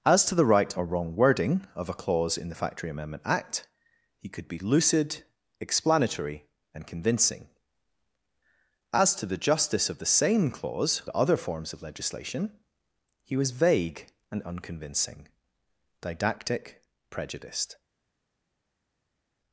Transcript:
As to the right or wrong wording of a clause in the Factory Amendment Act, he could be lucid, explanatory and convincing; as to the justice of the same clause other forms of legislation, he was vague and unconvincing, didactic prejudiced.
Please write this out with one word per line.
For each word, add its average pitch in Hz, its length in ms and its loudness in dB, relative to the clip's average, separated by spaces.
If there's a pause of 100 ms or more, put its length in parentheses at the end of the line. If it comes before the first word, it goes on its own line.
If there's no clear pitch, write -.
As 170 200 8
to - 100 -2
the 170 100 6
right 101 300 6
or 90 100 0
wrong 85 300 -2
wording 127 600 4
of 87 120 -6
a 92 60 -6
clause 82 420 0
in 87 140 -8
the 82 60 -8
Factory - 360 -6
Amendment 76 360 -8
Act, - 420 -2 (500)
he 101 120 -12
could - 180 -10
be 85 100 -6
lucid, 151 640 2 (360)
explanatory 117 880 0 (280)
and 78 140 -12
convincing; 107 640 0 (1400)
as 190 220 4
to 110 100 -6
the 92 100 -2
justice - 540 0
of 87 80 -8
the - 100 -6
same 175 440 2
clause 78 560 -2
other 139 280 2
forms 80 360 -8
of 76 100 -14
legislation, 78 680 -6 (720)
he 135 120 -4
was 135 140 0
vague 123 560 2 (240)
and 104 140 -4
unconvincing, 85 840 -8 (760)
didactic 101 800 -4 (320)
prejudiced. - 640 -8 (1800)